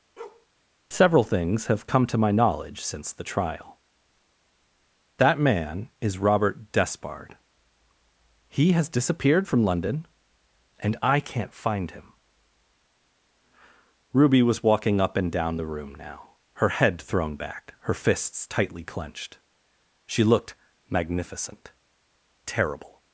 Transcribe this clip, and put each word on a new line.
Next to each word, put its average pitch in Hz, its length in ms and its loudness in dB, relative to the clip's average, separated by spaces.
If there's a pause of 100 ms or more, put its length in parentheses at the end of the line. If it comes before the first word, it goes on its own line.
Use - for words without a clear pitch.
(920)
Several 165 320 4
things 90 440 -2
have 107 200 -2
come 127 220 2
to 117 100 -2
my 107 140 2
knowledge 101 500 0
since - 300 -10
the - 120 -16
trial. - 540 -6 (1400)
That 143 200 4
man 98 520 0 (120)
is 98 160 -2
Robert 101 540 2
Despard. - 680 -4 (1080)
He 170 240 2
has 170 180 0
disappeared 160 580 0
from 120 160 2
London 95 440 -2 (720)
and 110 200 -2
I 139 200 2
can't - 340 -6
find 101 380 -4
him." - 220 -20 (2000)
Ruby 131 280 6
was 120 220 2
walking 107 360 2
up 95 160 0
and 90 160 0
down 82 260 -2
the 80 100 -6
room 73 260 -8
now, 73 380 -16 (220)
her 104 160 0
head 95 300 2
thrown 78 360 -2
back, - 460 -12
her 98 120 -4
fists - 540 -2
tightly 87 340 -4
clenched. - 560 -12 (720)
She - 160 0
looked 110 320 2 (340)
magnificent, 87 840 -6 (760)
terrible. - 640 -4